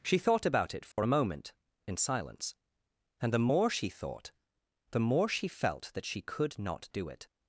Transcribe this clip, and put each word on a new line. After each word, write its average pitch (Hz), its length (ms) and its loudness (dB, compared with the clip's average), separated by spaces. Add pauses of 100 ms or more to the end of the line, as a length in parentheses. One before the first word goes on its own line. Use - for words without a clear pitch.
She - 140 2
thought 226 280 2
about 131 280 2
it - 120 -8
for - 200 0
a 113 100 4
moment 113 420 0 (340)
in 92 100 -4
silence, 85 580 -4 (680)
and 117 120 2
the 117 140 4
more 170 240 4
she 107 200 -2
thought - 420 -10 (600)
the 120 80 0
more 127 280 4
she 196 220 -2
felt 78 440 -4
that 95 120 -8
she - 160 -6
could - 360 -4
not 98 360 -4
do 90 160 -4
it. - 180 -14 (220)